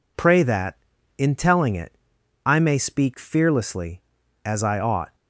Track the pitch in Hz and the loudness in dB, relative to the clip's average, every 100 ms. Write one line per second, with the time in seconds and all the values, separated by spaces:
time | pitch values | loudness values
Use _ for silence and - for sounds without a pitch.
0 | _ - 170 180 131 104 92 - _ _ | _ 0 2 4 2 -2 -4 -10 _ _
1 | _ - 139 139 175 180 139 92 78 _ | _ -4 -2 0 2 2 0 -4 -8 _
2 | _ _ _ _ - 151 160 139 - - | _ _ _ _ 0 2 2 0 -2 -2
3 | 139 - - 160 165 139 - 95 85 90 | -2 -4 -4 0 2 0 -2 -8 -8 -12
4 | _ _ _ _ 107 107 107 101 113 98 | _ _ _ _ -6 -4 -2 -2 -2 -2
5 | 73 _ | -6 _